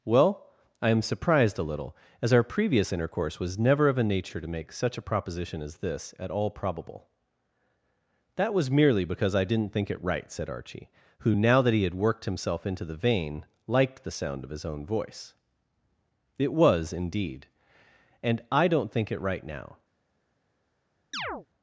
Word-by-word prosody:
"Well; - - +4 0.3
I 115 - +3
am 110 0 +4
surprised 120 - +3
a - - 0
little, 75 -2 -7 0.3
as 120 +1 +3
our 120 - +9
previous 120 - +1
intercourse 85 -3 -4
was 90 +2 -5
never 140 +5 +5
of 135 -2 +3
a - - +4
nature 95 -4 -2
to 80 - -10
make 80 -2 -8
such - - -3
a - - -10
proposition 85 -2 -4
as 75 +1 -10
this - - -6
at 95 0 -8
all 105 +1 -1
probable." 90 -6 -8 1.3
"That 200 +4 +1
was 175 -10 +1
merely 140 -10 +5
because 100 +3 -1
I 95 - +4
didn't 110 0 -1
think 105 -1 -2
it - - -7
right," - - -3
said - - -7
Archie, - - -12 0.3
who, 110 - +2
now 115 +6 +6
that 120 -2 +4
he 110 -2 +3
had 90 -1 -1
worked 110 +3 0
himself 90 -3 -4
into 95 -3 -4
the 80 -1 -9
vein, 80 -6 -1 0.2
liked 130 +2 +2
the - - -6
sound 70 -2 -6
of 65 - -17
his 75 -1 -9
own 75 -3 -7
voice. - - -6 1.0
"It 140 +1 0
was 85 - +5
indeed." 90 -5 -5 0.8
"And 115 0 0
I 170 +6 +6
don't 155 -7 +1
think 110 -4 -1
it - - -3
right 95 -2 -4
now. - - -12
100 Hz, 175 wpm, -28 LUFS, 85-120 Hz, 1.3 s, our